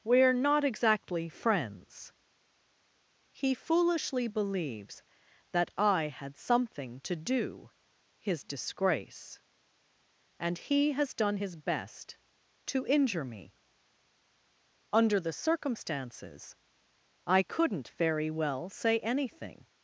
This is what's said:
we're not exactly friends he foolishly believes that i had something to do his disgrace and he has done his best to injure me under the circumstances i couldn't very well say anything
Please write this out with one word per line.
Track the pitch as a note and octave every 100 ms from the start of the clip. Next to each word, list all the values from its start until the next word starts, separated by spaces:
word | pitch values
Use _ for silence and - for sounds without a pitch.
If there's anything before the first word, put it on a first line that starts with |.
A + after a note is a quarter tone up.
we're | G#3+ B3+ C4
not | B3 C#4+ D4
exactly | C#4 A3 A3+ G#3+ - F3 E3
friends | - A#3 G3 A#2 G2+ - - - _ _ _ _ _ _ _ _ _ _ _ _
he | - C4+
foolishly | C4 - E4 E4+ E4+ - B3+ A#3
believes | G#3+ G3+ G3 D#3 A2 G2+ - _ _ _ _ _
that | F3+ F3 -
i | G#3 F3+ D#3
had | - C#3 C#3+
something | - B3 A#3+ - B2+ B2
to | -
do | E3 E3 C4 D3 F2+ A2+ _ _ _ _ _
his | - E3
disgrace | - C#3 - - F#3+ C3 - - - - _ _ _ _ _ _ _ _ _ _
and | E3+ E3+
he | - C#4+ D4
has | C4 C#4+
done | - G#3
his | G3+ G3 E3
best | E3+ D3 G2 - - - _ _ _ _ -
to | C4+ A3+
injure | D4 C4 F#3+
me | C3 A2 D2+ _ _ _ _ _ _ _ _ _ _ _ _ _ _
under | A3 A3+ G3+
the | E3
circumstances | D#3+ - E4 C#4 A#3 - C#3+ B2+ - F#2 D2 - - _ _ _ _ _ _ -
i | F#3
couldn't | F#3 - D#4+ F#3 -
very | - E3 D#3 D#3
well | D#3 D3+ C3 F3+
say | - A3+ A3+
anything | A3 C4 C#4 - F#2 - - _